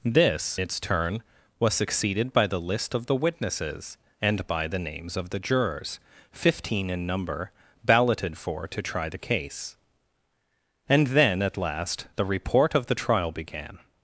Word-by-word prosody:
This, 115 -4 +4
its 95 - -2
turn, 95 +8 -1 0.3
was - - +3
succeeded 110 +5 +1
by 105 - +6
the 95 -2 -2
list 95 +9 -3
of 120 -1 -2
the 135 - +2
witnesses, 165 +4 -3 0.2
and 105 -3 +2
by 80 -1 -1
the 95 +3 -3
names 85 +1 -7
of 90 -1 -5
the 100 - -4
jurors 120 - -1 0.3
(fifteen 95 -4 +1
in 90 -1 -4
number) 90 -5 -4 0.3
balloted 115 -8 +4
for - - -6
to - - -5
try - - -3
the - - -9
case. 70 0 -4 1.1
And 145 0 +6
then, 125 -9 +5
at 100 - -1
last, 85 -3 -3
the 100 - +1
Report 100 - +3
of 135 -5 +2
the - - +1
Trial 95 -9 +1
began. 80 -1 -10
95 Hz, 160 wpm, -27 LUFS, 85-120 Hz, 1.1 s, by